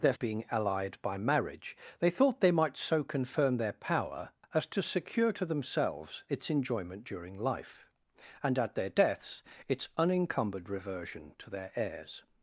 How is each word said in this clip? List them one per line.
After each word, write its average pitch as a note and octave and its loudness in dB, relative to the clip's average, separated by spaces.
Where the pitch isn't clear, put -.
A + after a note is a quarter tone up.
Their C#3 6
being A2 -2
allied G2 0
by G2 -2
marriage, G#2 0
they F3 4
thought C4 4
they F3+ 6
might D#3+ 2
so D#3 2
confirm C3 2
their A2 0
power F2 -2
as D#3 2
to - -2
secure A3+ 0
to - -2
themselves C3 -2
its - -4
enjoyment A2+ 0
during F#2 -8
life, A2 -4
and C3 2
at A#2 0
their G2 0
deaths, - 0
its - -2
unencumbered C3 2
reversion F2+ -6
to - -16
their F#2+ -8
heirs. D#2+ -4